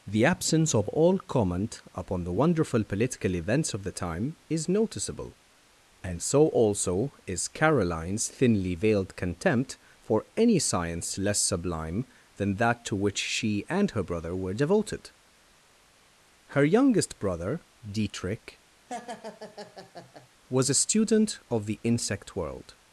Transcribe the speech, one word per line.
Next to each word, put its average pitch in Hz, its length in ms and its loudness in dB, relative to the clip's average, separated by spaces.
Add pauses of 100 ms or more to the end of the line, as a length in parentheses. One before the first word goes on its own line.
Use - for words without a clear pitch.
The 107 180 4
absence 160 480 2
of 104 160 2
all 180 300 4
comment 98 640 -2 (100)
upon 92 300 -6
the 87 100 -4
wonderful 139 500 2
political 104 520 -2
events 104 400 -2
of 98 80 -8
the 92 80 -6
time 92 440 -4 (140)
is 160 180 -4
noticeable, 185 720 -4 (680)
and 87 180 -6
so 147 260 4
also 107 680 2 (120)
is 90 200 -4
Caroline's 95 800 0
thinly 101 460 2
veiled 98 420 2
contempt 117 600 0 (240)
for 110 240 0 (100)
any 226 220 4
science 85 600 -2
less 101 240 0
sublime 87 640 -2 (320)
than 101 180 0
that 117 300 0
to 113 100 -2
which 101 220 0
she - 500 -2
and 196 220 0
her 98 140 -4
brother 85 300 -6
were 92 200 -4
devoted. 170 560 0 (1400)
Her 143 160 2
youngest 208 560 4
brother, 95 400 -2 (260)
Dietrich, 101 760 -6 (1900)
was 131 200 2
a 135 60 2
student 214 640 2 (100)
of 110 160 0
the 107 180 -4
insect 117 520 0
world. 69 400 -6 (180)